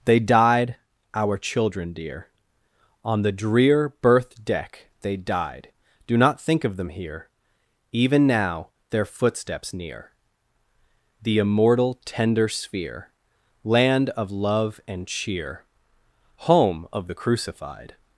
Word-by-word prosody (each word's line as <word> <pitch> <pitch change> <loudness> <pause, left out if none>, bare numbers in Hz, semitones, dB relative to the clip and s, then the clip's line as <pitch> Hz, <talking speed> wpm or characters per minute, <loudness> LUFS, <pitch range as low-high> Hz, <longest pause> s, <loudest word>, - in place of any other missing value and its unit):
They 115 -1 +6
died, 120 +2 +4 0.4
our 105 -2 -1
children 100 -6 -3
dear. 80 -1 -12 0.8
On 110 -2 0
the 105 0 +1
drear 125 +8 +3
berth 125 -1 +3
deck - - -5 0.2
they 100 -1 -3
died, 90 -9 -6 0.4
Do 120 - +1
not 130 +5 +4
think 160 -1 0
of 110 -8 -3
them 90 -3 -6
here 80 -5 -12 0.6
Even 135 +4 +4
now 100 - 0 0.2
their - - 0
footsteps - - -4
near 85 -4 -12 1.1
The 110 -1 +1
immortal, 120 +5 +3
tender 115 -1 +1
sphere - - -7 0.5
(Land 130 +4 +4
of 110 -4 -6
love 105 +2 -2
and 95 -3 -10
cheer! 95 -6 -6 0.9
Home 90 - +4
of 95 -4 -7
the 85 - -9
Crucified!). 120 +4 -5
110 Hz, 120 wpm, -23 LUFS, 100-120 Hz, 1.1 s, They